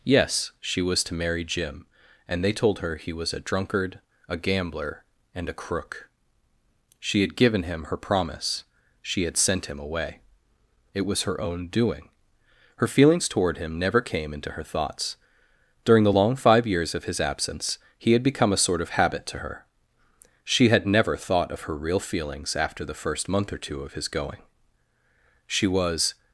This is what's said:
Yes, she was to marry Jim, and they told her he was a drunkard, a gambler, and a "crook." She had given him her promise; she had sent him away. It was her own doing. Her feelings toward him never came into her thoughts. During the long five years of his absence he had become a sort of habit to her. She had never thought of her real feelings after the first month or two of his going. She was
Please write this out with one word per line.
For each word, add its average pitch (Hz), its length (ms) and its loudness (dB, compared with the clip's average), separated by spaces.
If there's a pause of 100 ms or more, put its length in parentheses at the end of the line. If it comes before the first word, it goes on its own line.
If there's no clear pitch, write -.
Yes, - 560 2
she - 220 -4
was 90 240 0
to - 80 -8
marry 85 300 -2
Jim, 80 420 -6 (420)
and 90 160 -2
they 104 100 2
told 107 260 2
her 82 160 -4
he 82 180 -10
was 80 200 -4
a - 60 -6
drunkard, 95 600 -2 (280)
a - 100 -4
gambler, 80 680 -4 (320)
and 87 120 -6
a 80 60 -8
"crook." - 560 -8 (920)
She - 220 0
had 87 140 0
given 107 280 4
him 82 220 -6
her - 120 -4
promise; - 680 -2 (380)
she - 220 -2
had 82 140 -2
sent - 300 0
him 71 120 -10
away. 76 400 -6 (760)
It 98 100 -2
was 98 180 -2
her - 160 -4
own 87 280 -6
doing. 92 420 -2 (680)
Her 117 100 2
feelings 156 400 6
toward 87 320 0
him 80 180 -6
never 92 240 2
came 78 320 -6
into 73 180 -8
her 80 120 -10
thoughts. - 540 -6 (680)
During 113 180 8
the 104 100 6
long 101 240 4
five 120 300 6
years 85 280 -2
of 85 100 -6
his - 160 -6
absence - 580 -4 (200)
he 117 160 4
had 123 100 4
become 131 300 4
a - 40 2
sort 85 220 0
of 82 100 -4
habit 78 380 0
to - 120 -10
her. - 260 -10 (800)
She 120 240 6
had 101 180 4
never 98 300 4
thought 85 340 0
of - 100 -8
her 80 140 -6
real 82 240 -2
feelings 73 560 -6
after 78 300 -4
the 73 80 -8
first - 340 -4
month 98 240 0
or 73 60 -8
two 69 240 -8
of 73 120 -12
his 73 140 -6
going. 73 320 -6 (1040)
She - 220 0
was 90 460 0 (200)